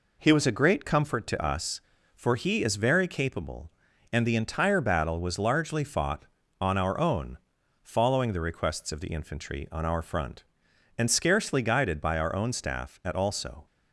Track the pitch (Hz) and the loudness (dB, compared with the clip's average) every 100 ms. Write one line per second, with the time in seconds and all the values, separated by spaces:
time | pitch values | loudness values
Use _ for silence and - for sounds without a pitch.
0 | _ _ 156 151 139 104 147 202 - 151 | _ _ 4 6 4 4 2 2 2 0
1 | 147 120 - - 78 71 - - _ _ | 2 -4 -2 -2 0 -2 -4 -8 _ _
2 | _ _ 120 120 175 214 120 101 117 175 | _ _ 0 0 0 0 0 0 2 2
3 | 180 - 135 - 71 62 78 _ _ _ | 0 -2 -4 -4 -10 -12 -14 _ _ _
4 | _ 117 117 113 110 - 185 196 110 85 | _ 2 2 2 0 0 2 2 2 2
5 | 78 82 90 90 107 147 156 156 143 - | 2 -2 -4 0 0 0 -2 -4 -2 -2
6 | 71 76 - _ _ _ 95 98 92 95 | -2 -4 -10 _ _ _ 0 2 0 0
7 | 165 104 64 - _ _ _ _ - 117 | 0 0 -4 -12 _ _ _ _ -4 2
8 | 120 131 120 90 82 - 80 - - 78 | 4 4 2 0 -2 0 -2 -2 -8 -8
9 | 87 82 - 71 - 71 - 80 82 82 | -6 -6 -6 -10 -8 -8 -6 -4 -2 -2
10 | 80 82 64 - _ _ _ _ _ - | -2 -4 -4 -10 _ _ _ _ _ -2
11 | 117 - 170 202 - 139 110 123 117 78 | 0 2 2 2 2 -2 2 0 0 -2
12 | 80 80 80 95 117 123 - 64 67 - | -2 0 0 0 -2 -4 -6 -6 -8 -8
13 | 92 92 98 - - - - _ _ | -6 -2 -2 -2 -8 -12 -20 _ _